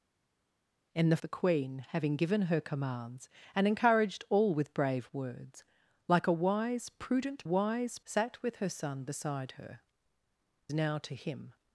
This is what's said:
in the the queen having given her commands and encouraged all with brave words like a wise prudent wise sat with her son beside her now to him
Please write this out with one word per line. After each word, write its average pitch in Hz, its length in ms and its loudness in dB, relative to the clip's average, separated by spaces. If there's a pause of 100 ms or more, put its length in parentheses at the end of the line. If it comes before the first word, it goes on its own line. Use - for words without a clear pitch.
(920)
in 165 160 4
the 160 120 6
the - 80 -10
queen 131 600 0
having 147 260 0
given 175 280 2
her 165 180 2
commands 127 680 -6 (260)
and 196 120 4
encouraged 220 600 4
all 208 240 4
with 147 220 0
brave 135 380 0
words 131 520 -10 (420)
like 170 200 4
a 180 60 4
wise 214 580 0
prudent 262 560 -4
wise 214 640 0
sat 226 380 -2
with 240 140 -4
her 190 120 -2
son 139 340 -6
beside 139 480 -6
her - 300 -14 (880)
now 151 280 0
to - 160 -10
him 123 380 -10 (200)